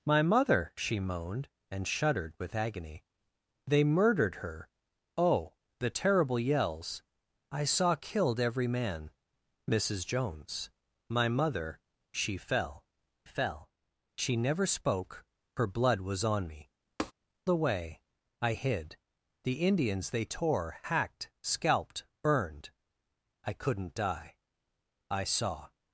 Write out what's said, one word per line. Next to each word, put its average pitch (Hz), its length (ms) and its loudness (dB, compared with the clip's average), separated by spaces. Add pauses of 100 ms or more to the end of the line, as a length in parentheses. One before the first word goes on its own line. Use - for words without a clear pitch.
"My 151 180 6
mother!" 170 520 4
she - 240 -2
moaned, 92 480 -4 (220)
and 95 180 -4
shuddered 104 520 -2
with 92 160 -6
agony. 95 480 -6 (640)
"They 147 160 6
murdered 156 520 4
her! 80 320 -10 (480)
Oh! 147 380 2 (240)
the 123 140 -2
terrible 160 480 2
yells! 117 640 -2 (480)
I 147 140 -2
saw 175 300 2
killed 147 440 0
every 120 280 0
man 101 440 -2 (560)
Missus 104 360 0
Jones! 104 680 -6 (360)
My 120 200 2
mother 117 540 -2 (300)
she - 240 -4
fell 87 520 -4 (360)
fell 92 500 -6 (460)
she 123 180 -2
never 151 300 0
spoke! - 600 -4 (300)
Her 117 120 0
blood 117 340 2
was 92 200 -2
on 104 280 0
me! 76 180 -16 (800)
away 110 540 0 (400)
I 117 100 2
hid! 104 460 -2 (480)
The 127 240 -2
Indians 117 420 2
they 113 160 -2
tore 104 560 -2
hacked - 480 -4 (140)
scalped - 640 -2 (180)
burned! 95 480 0 (720)
I 104 100 -2
couldn't 101 400 -2
die! 90 440 -4 (720)
I 98 140 -2
saw! 85 440 -4 (240)